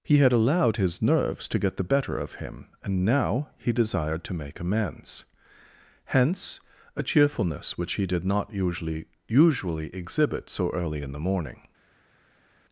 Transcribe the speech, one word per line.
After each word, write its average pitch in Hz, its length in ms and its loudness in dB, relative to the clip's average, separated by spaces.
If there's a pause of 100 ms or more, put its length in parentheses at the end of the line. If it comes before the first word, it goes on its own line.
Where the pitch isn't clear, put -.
He 147 140 4
had 135 160 6
allowed 123 440 4
his 92 240 0
nerves 107 480 0
to 110 100 0
get 95 180 0
the 98 60 -2
better 95 340 -2
of 73 180 -6
him, 60 340 -10 (140)
and 92 220 0
now 117 520 0
he - 140 -2
desired 82 540 0
to - 80 -6
make 76 260 -8
amends. 92 680 -4 (800)
Hence - 540 0 (360)
a - 80 -6
cheerfulness 117 720 0
which 87 160 -4
he 101 120 0
did 87 200 -2
not 101 260 0
usually 85 540 -2 (220)
usually 107 680 2
exhibit 92 540 -2
so 90 220 0
early 78 300 -2
in 69 120 -6
the 71 60 -8
morning. 82 480 -4 (1040)